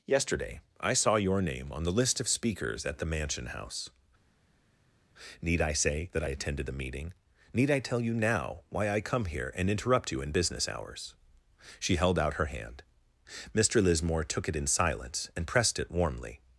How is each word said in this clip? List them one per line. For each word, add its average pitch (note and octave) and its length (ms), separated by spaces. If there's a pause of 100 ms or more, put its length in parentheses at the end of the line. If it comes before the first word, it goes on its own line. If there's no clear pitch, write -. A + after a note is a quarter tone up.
Yesterday - 560 (180)
I G#2 140
saw A#2 220
your G2 260
name C2+ 300
on C#2+ 120
the E2+ 80
list B2 280
of A#2+ 80
speakers D#2 580
at C#2+ 120
the - 80
Mansion D2+ 420
House. - 440 (1500)
Need E2 200
I D#2 120
say D#2 400
that D#2+ 120
I C#2 40
attended C#2+ 400
the C2+ 60
meeting? C2+ 420 (400)
Need B2+ 160
I C#3+ 100
tell A#2+ 220
you A#2 120
now A2 560
why G#2 200
I G#2+ 120
come A#2 240
here C2+ 300
and F2+ 140
interrupt A#2 420
you B1+ 100
in C#2+ 100
business D#2+ 360
hours?" - 480 (640)
She - 180
held F2+ 200
out D2+ 240
her D2+ 60
hand. A1+ 360 (680)
Mister A2 260
Lismore E2 440
took - 260
it D#2 60
in D2 100
silence, - 680
and E2+ 140
pressed - 320
it - 100
warmly. B1 480 (200)